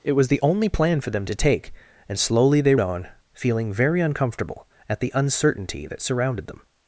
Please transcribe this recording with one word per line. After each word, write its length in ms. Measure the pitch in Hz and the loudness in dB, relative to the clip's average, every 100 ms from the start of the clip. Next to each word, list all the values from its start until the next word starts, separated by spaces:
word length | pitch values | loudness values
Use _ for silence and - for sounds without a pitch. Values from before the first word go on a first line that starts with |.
It 100 | - | 2
was 140 | 139 131 | 2 2
the 140 | - | 2
only 260 | 143 196 214 | 2 2 0
plan 320 | - 160 160 | 2 2 0
for 100 | 123 | -2
them 160 | 104 98 | -4 -4
to 80 | |
take, 380 | 104 147 101 - - - _ - | 0 2 2 -2 -18 -20 _ -10
and 100 | 98 | -6
slowly 440 | - 117 131 147 | 0 4 4 4
they 140 | 139 135 | 4 2
on, 280 | 92 90 87 - _ | 2 -4 -10 -20 _
feeling 400 | - 127 113 113 | -6 -2 -2 -4
very 280 | 98 135 175 | 0 0 2
uncomfortable 680 | 165 143 127 - 85 - - _ - | -2 0 -4 -4 -8 -10 -18 _ -8
at 120 | 107 | -4
the 100 | 127 | -2
uncertainty 720 | 131 139 - 151 - 92 73 76 | 0 -2 2 0 0 -8 -10 -10
that 140 | - | -10
surrounded 460 | - 123 131 113 80 | -4 -2 -2 -4 -10
them. 140 | - _ _ | -16 _ _